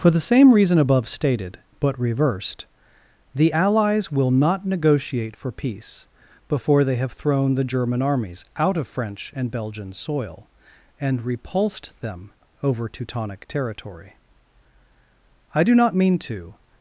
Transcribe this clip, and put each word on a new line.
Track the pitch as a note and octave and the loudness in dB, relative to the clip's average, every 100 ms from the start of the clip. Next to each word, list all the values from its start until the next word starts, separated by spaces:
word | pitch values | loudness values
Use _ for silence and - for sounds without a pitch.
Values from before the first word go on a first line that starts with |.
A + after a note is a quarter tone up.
For | F3 | 4
the | E3 - | 4 4
same | B3 C#4 | 8 8
reason | A3 F#3+ F3 | 8 6 4
above | C3+ C3 A#2 | 4 2 0
stated, | - C#3+ A#2+ F#2 - _ _ | -2 -2 0 -4 -12 _ _
but | C#3+ C3 | -4 -2
reversed, | A#2+ A2+ D3 F#2+ - - - _ _ _ _ _ _ | -4 0 0 0 -8 -12 -20 _ _ _ _ _ _
the | C3 D#3+ | 0 2
Allies | D#3 G3 G#3+ G#3 G#3+ G3+ | 2 2 2 2 0 -2
will | C#3 B2+ | 0 2
not | B2+ D3 F#3 G3 | 4 2 0 -4
negotiate | F#3 D#3 D3 - B2 A2 - | 0 2 2 0 -6 -6 -8
for | C3 | -10
peace | - C3+ G2+ - - - _ _ _ _ | -6 -8 -8 -12 -16 -20 _ _ _ _
before | C#3+ - C#3+ C3+ | -4 4 4 4
they | A#2+ | 0
have | B2+ | -4
thrown | - D3 C#3 C3+ C3+ | -4 0 2 2 0
the | C3 | 0
German | B2+ A#2+ B2 | -2 -2 0
armies | C3+ C#3 G2 E2+ - - | 0 -2 -4 -12 -14 -2
out | E3 F3 | -2 -2
of | C3 | -6
French | - A2 G2+ - | -6 -6 -8 -12
and | C3+ B2 | -6 -6
Belgian | A2+ G#2+ G#2 F#2+ | -4 -8 -8 -10
soil, | F#2+ - D3 G#2 D#2+ - _ _ _ _ _ | -10 -6 -6 -6 -12 -20 _ _ _ _ _
and | C#3 C3 | -2 -2
repulsed | A#2 A#2+ - F#3 G#3 - - _ | -4 -6 -4 -2 -2 -4 -18 _
them | A2+ F2+ G2+ _ _ _ | -10 -10 -16 _ _ _
over | C#3 A#2 A2+ | -4 -2 -6
Teutonic | - A#2+ A#2+ G#2+ G2 - | -8 -8 -6 -8 -10 -8
territory. | D3 B2 G#2 G#2 E2+ F#2+ _ _ _ _ _ _ _ _ _ _ _ _ _ _ | -6 -6 -8 -14 -16 -20 _ _ _ _ _ _ _ _ _ _ _ _ _ _
I | D3+ | 0
do | F3+ | 4
not | A#3+ A#3+ | 4 4
mean | F#3 F#3+ F3+ - | 4 2 2 -2
to | G#2+ E2+ - _ _ | -10 -10 -20 _ _